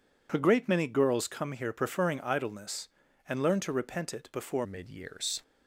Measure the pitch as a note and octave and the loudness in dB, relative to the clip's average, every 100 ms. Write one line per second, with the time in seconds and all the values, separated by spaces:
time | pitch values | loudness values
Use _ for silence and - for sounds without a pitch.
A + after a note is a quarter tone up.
0 | _ _ - D3+ D3 A#3+ A3 F3 D3 B2 | _ _ -2 4 6 6 4 2 4 4
1 | C3+ A#2+ - - C#3+ B2+ A#2+ - B2 - | 6 4 0 -6 -6 -4 -6 -2 -2 2
2 | F3+ C#3 A#2+ C#3 A#2+ G#2 G2+ - - _ | 0 0 0 0 -2 -6 -10 -10 -12 _
3 | _ _ - C3 D3 G3 F3 C3 A#2+ F3 | _ _ -6 0 2 2 0 -2 -2 -6
4 | E3 - - B2+ - C3+ A2+ F#2 F#2 G2 | -6 -10 -8 -10 -4 -4 -4 -8 -12 -12
5 | F2+ - - - _ _ | -14 -8 -6 -6 _ _